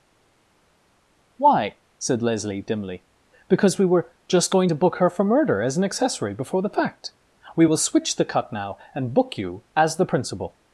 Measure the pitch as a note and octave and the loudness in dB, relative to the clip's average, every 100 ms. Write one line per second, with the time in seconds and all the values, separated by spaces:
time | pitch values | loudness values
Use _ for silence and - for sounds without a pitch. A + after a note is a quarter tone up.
0 | _ _ _ _ _ _ _ _ _ _ | _ _ _ _ _ _ _ _ _ _
1 | _ _ _ _ C#4+ G3 G#2 - _ _ | _ _ _ _ 4 4 0 -6 _ _
2 | - B2 A#2 A2 G#2 G2 - G#2+ F#2+ F2+ | -2 0 0 -2 -4 -6 -6 -6 -6 -12
3 | _ _ _ _ _ F#3+ G3 - F#3+ F3 | _ _ _ _ _ 2 2 2 2 2
4 | D#3+ _ _ F3+ - F#3+ F#3 D3+ F3+ - | 0 _ _ 0 2 2 2 2 0 2
5 | F3+ - G3+ B3+ C4 G2+ A#2+ C#3+ F#3+ - | 0 2 2 2 2 0 0 -2 -4 -2
6 | C4 - G#2+ G2+ B2+ F#3 G3 - C#4 - | -4 -2 -6 -6 -4 -4 -2 -4 -4 -6
7 | - _ _ _ - - E3 D#3 - D#4+ | -18 _ _ _ -8 2 4 4 0 0
8 | - - D#3+ C3 - G#2 G2+ G2 - D3 | -2 -4 -2 -2 -4 -8 -10 -12 -12 -8
9 | B2+ D3 - - F#2 F#2 _ - D#3+ D#3 | 0 0 0 -4 -8 -8 _ 0 0 2
10 | - D#3 A2 F#2 F#2 _ _ | -2 -2 -4 -8 -10 _ _